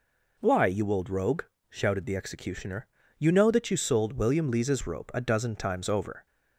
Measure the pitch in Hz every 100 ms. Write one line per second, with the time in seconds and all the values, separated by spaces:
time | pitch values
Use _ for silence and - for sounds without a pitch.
0 | _ _ _ _ 214 262 107 98 104 101
1 | 92 95 95 156 - _ _ - 110 98
2 | 85 95 - - - 90 104 95 - _
3 | _ _ 151 185 214 233 - 180 - 117
4 | 110 127 110 151 151 117 117 135 - 80
5 | - 127 120 110 120 107 101 92 92 104
6 | 85 - _ _ _